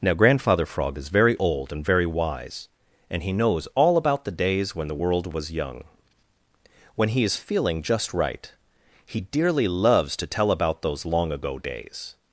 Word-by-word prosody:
Now 90 -3 +2
Grandfather 110 -6 +5
Frog 70 0 -4
is 70 -1 -10
very 115 +5 +5
old 65 0 -1
and 75 +1 -7
very 90 -1 +3
wise, 80 -6 -5 0.4
and 85 - -4
he 95 +3 -4
knows 105 -5 +1
all 165 +6 +6
about 145 -3 +1
the - - -4
days 95 +3 -1
when 80 -2 -5
the 75 +1 -6
world 90 0 -1
was 80 0 -6
young. 70 -6 -6 1.1
When 110 -1 +2
he 125 +2 +1
is 105 - +2
feeling 80 -1 -2
just 115 +5 -1
right, - - -3 0.5
he - - -6
dearly 150 - +1
loves 90 - +3
to - - -4
tell - - +1
about 80 -1 -1
those 70 - -3
long 85 -1 0
ago 70 -2 -6
days. - - -10
90 Hz, 180 wpm, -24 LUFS, 80-110 Hz, 1.1 s, all